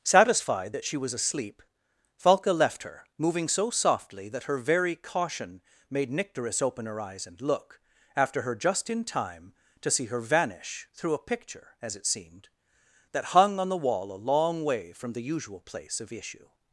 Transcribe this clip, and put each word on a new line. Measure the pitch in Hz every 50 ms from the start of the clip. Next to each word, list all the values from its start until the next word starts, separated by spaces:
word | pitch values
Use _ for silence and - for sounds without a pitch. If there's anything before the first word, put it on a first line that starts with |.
| _
Satisfied | - - 185 220 - - - - - 117 95 92 104
that | 110 127 -
she | - -
was | 143 131 123 123
asleep, | 113 - - - 151 113 101 - - - _ _ _ _ _ _ _ _ _ _
Falca | _ - 180 190 190 - 208 180
left | 160 151 120 - - -
her, | 87 78 - - _ _
moving | - 147 170 165 175 165 147
so | - - 202 240
softly | - - - 180 127 107 - _ - 98 95 107
that | 113 123 -
her | - 143
very | 131 117 131 165 180 180 175 165
caution | _ - - - 185 175 165 - - 113 90 90 90 _ _ _ _ _ _
made | 135 143 143 117
Nycteris | 131 165 196 - _ 135 120 113 - -
open | 143 127 - - 113
her | 110 107 107
eyes | 104 95 95 95 -
and | 92 90 90
look | 123 147 139 - - _ - _ _ _ _ _ _ _ _
after | 139 135 - - 139 107
her | 123 120
just | 104 - 175 196 - - -
in | 226 233 226
time | - - 135 107 92 87 82 85 98 _ _ _ _ _ _
to | - 147
see | - - 127
her | 104 120 120
vanish | 113 113 151 160 170 120 90 82 - - - - - _ _
through | - - 170 151
a | 139
picture, | _ - 240 233 - - - - - - _ _
as | - 113 98
it | 101 -
seemed, | - - 110 87 82 85 95 - _ _ _ _ _ _ _ _ _ _ _ _ _
that | - 143 120 - -
hung | 180 196 208 202 190
on | 185 185
the | 185
wall | 180 147 123 113 92 95 101
a | 95 98 104
long | 127 139 151 160 170 170 165 156
way | 147 131 110 87 85 87
from | - - 120 110
the | 120 120
usual | 135 165 156 - 107 98 90
place | _ - - 90 76 - - -
of | 113 98 117
issue. | 104 - - - - - _ _ _ _ _